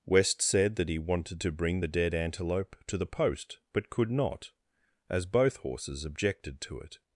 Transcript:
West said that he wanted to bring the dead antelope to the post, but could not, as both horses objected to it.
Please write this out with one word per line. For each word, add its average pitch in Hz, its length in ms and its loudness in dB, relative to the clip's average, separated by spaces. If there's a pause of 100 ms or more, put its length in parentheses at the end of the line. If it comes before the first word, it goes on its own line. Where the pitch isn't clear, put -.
West - 360 4
said 104 360 4
that 82 120 0
he 80 80 0
wanted 87 440 -2
to 87 120 0
bring 85 300 0
the 90 80 0
dead 85 260 0
antelope 85 640 -2 (100)
to 101 100 -4
the 82 100 -2
post, - 520 -2 (140)
but - 180 -2
could 113 200 0
not, 131 400 -2 (580)
as 90 160 0
both 127 320 4
horses 67 480 -8
objected 76 560 -2
to - 180 -10
it. - 200 -16 (160)